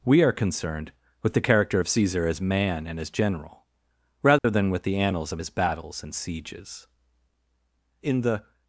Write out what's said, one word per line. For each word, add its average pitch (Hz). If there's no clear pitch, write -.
We 151
are 135
concerned 80
with 110
the 117
character 104
of 90
Caesar 92
as 82
man 95
and 82
as 80
general, 90
rather 139
than 101
with 90
the 98
annals 95
of 85
his 82
battles 80
and -
sieges. -
In 131
the 113